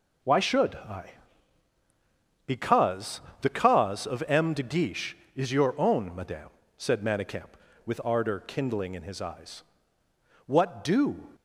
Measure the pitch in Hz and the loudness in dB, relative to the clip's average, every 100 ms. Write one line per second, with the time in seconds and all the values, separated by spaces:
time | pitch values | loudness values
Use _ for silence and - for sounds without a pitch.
0 | _ _ 127 160 185 254 - - - 98 | _ _ 2 2 4 2 2 -2 -12 -12
1 | - - _ _ _ _ _ _ _ _ | -12 -20 _ _ _ _ _ _ _ _
2 | _ _ _ _ - 123 - - 98 95 | _ _ _ _ -6 -6 4 4 4 0
3 | 107 - - - 139 - 240 220 104 104 | -10 -12 -16 -4 -2 4 6 6 4 -2
4 | - 123 - 143 165 147 120 165 127 - | -4 -6 2 2 2 -2 -2 -2 -2 -4
5 | - - _ - 135 135 135 127 196 175 | -10 -12 _ -8 -2 2 2 2 0 2
6 | 92 87 90 78 73 _ _ _ - 113 | -2 -8 -8 -10 -12 _ _ _ -2 0
7 | 107 104 95 90 - - _ _ - 117 | 0 -2 -2 -8 -10 -20 _ _ -6 -4
8 | 120 117 113 95 - - 131 110 92 92 | 0 0 0 -4 -6 -4 -2 -2 -4 -6
9 | 82 95 90 82 82 - _ _ _ _ | -10 -8 -8 -10 -18 -20 _ _ _ _
10 | _ _ _ _ - 143 185 120 139 233 | _ _ _ _ 0 2 2 -2 0 2
11 | 285 185 - - | 2 -2 -12 -20